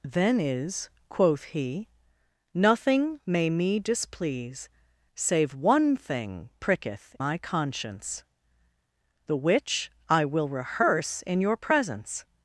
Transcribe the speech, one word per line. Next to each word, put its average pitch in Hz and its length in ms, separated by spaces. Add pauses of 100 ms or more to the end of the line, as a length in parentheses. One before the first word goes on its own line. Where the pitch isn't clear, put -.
"Then 190 360
is," 143 500 (200)
quoth 165 340
he, 147 440 (680)
"nothing 226 680
may 170 280
me 185 280
displease, 135 880 (460)
Save 156 420
one 262 440
thing 107 500 (140)
pricketh - 560
my 147 200
conscience, 131 840 (1000)
The 156 100
which 165 560 (160)
I 160 160
will 147 240
rehearse 156 760
in 180 180
your 214 160
presence. 220 680 (180)